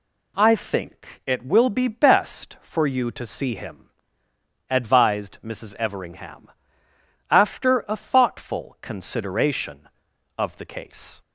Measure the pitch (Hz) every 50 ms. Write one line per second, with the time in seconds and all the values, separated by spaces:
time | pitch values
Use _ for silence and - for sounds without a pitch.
0 | _ _ _ _ _ _ _ 180 208 226 226 214 - - - 120 87 - - _
1 | - - - _ _ - 131 117 127 127 170 220 254 247 202 254 254 247 208 _
2 | 294 277 180 98 - - - - - _ - - _ _ - 165 156 143 131 127
3 | 123 120 - - 120 - - - 139 131 113 - 107 85 78 67 62 _ _ _
4 | _ _ _ _ _ _ _ _ _ _ _ _ _ _ 131 131 123 104 131 127
5 | 120 110 104 104 104 98 - - - 113 110 - - 101 104 - 113 107 101 98
6 | 92 85 85 - 92 82 76 - - - _ _ _ _ _ _ _ _ _ _
7 | _ _ _ _ _ _ - 180 208 - - - - 254 254 247 - - 214 -
8 | - - - 262 254 - - - - - 110 87 - - - _ - - 110 95
9 | 90 - - 123 98 98 92 107 135 151 135 - - - 71 69 76 - _ _
10 | _ _ _ _ _ _ _ - 107 90 - - 87 - - 85 82 - - -
11 | - - - - _ _